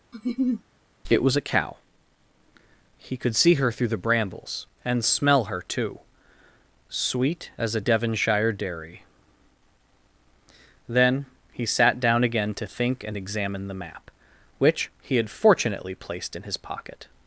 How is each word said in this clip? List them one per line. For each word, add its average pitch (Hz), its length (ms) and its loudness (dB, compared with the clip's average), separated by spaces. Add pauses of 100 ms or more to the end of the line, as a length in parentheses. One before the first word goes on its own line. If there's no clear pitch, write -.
(1080)
It - 140 6
was 127 140 4
a 143 40 2
cow. - 360 -2 (1200)
He - 180 -8
could 120 200 -2
see 170 180 6
her 139 160 2
through 117 180 0
the 110 80 0
brambles 104 680 -2 (180)
and 123 200 0
smell 143 400 2
her 101 220 -6
too, - 340 -4 (880)
sweet - 680 -2
as 113 200 -2
a 107 40 2
Devonshire 113 760 2
dairy. 87 500 -8 (1900)
Then 127 380 2 (240)
he 120 160 -4
sat 123 340 2
down 120 220 4
again 110 320 0
to 110 100 -6
think 123 420 -4
and 104 100 -6
examine 98 500 -4
the 98 80 -8
map, 85 340 -12 (480)
which - 320 2 (120)
he - 160 0
had 113 120 0
fortunately 107 680 2
placed - 420 -10
in 95 60 -10
his 101 120 -6
pocket. - 520 -12 (200)